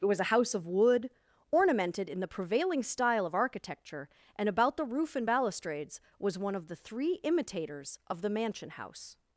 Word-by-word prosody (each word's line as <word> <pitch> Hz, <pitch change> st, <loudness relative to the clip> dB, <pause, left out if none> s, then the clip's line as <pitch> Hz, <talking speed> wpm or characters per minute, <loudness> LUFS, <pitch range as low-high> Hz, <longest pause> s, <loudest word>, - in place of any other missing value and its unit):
It -, -, +1 dB
was 200 Hz, -1 st, +3 dB
a 190 Hz, +3 st, +1 dB
house 235 Hz, +1 st, +4 dB
of 190 Hz, -6 st, -3 dB
wood, 240 Hz, +8 st, +4 dB, 0.4 s
ornamented 210 Hz, -, +3 dB
in 190 Hz, -, -6 dB
the 185 Hz, -, -3 dB
prevailing 255 Hz, -, 0 dB
style 235 Hz, -3 st, +1 dB
of 170 Hz, -, -7 dB
architecture, 165 Hz, -, -3 dB, 0.3 s
and 210 Hz, 0 st, -1 dB
about 235 Hz, -, +3 dB
the 310 Hz, -, -1 dB
roof 305 Hz, +6 st, -2 dB
and 245 Hz, -4 st, -3 dB
balustrades 180 Hz, -, -1 dB, 0.2 s
was 200 Hz, -2 st, -2 dB
one 200 Hz, 0 st, -3 dB
of 185 Hz, -5 st, -7 dB
the 170 Hz, -, -10 dB
three 270 Hz, -, -3 dB
imitators 165 Hz, -, -3 dB
of 185 Hz, -2 st, -6 dB
the 210 Hz, -, -1 dB
mansion 220 Hz, 0 st, -3 dB
house. -, -, -13 dB
210 Hz, 185 wpm, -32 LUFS, 185-250 Hz, 0.4 s, house